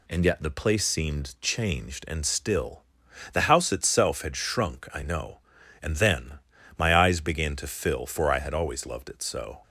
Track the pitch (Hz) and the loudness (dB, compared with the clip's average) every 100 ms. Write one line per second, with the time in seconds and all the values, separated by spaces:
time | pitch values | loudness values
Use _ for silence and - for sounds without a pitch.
0 | - 85 90 - 78 - 110 107 - - | -4 2 2 2 -4 0 2 2 0 0
1 | 78 73 71 - - - 110 67 57 - | -2 -2 -6 -6 -6 -2 -2 -2 -6 -12
2 | - 80 76 - - 90 - - _ _ | -8 -4 -2 -2 0 0 0 -12 _ _
3 | _ - - 87 90 165 175 95 - - | _ -18 -4 0 6 6 6 0 2 4
4 | 95 73 - 65 - - 95 65 - - | 4 2 -6 -6 -4 -2 -2 -4 -14 -10
5 | 73 82 - - _ _ - - 80 78 | -4 -4 -6 -14 _ _ -20 -10 -4 2
6 | 107 69 - - _ _ - - 82 85 | 4 2 -4 -18 _ _ -18 0 4 6
7 | 92 87 80 78 76 69 - - 87 64 | 6 4 -2 -2 -2 -4 -8 -4 -2 -2
8 | 64 - 76 67 71 76 78 62 - 58 | -4 0 2 2 0 -2 -2 -6 -8 -10
9 | - - - 64 55 - _ | -12 -10 -8 -6 -10 -12 _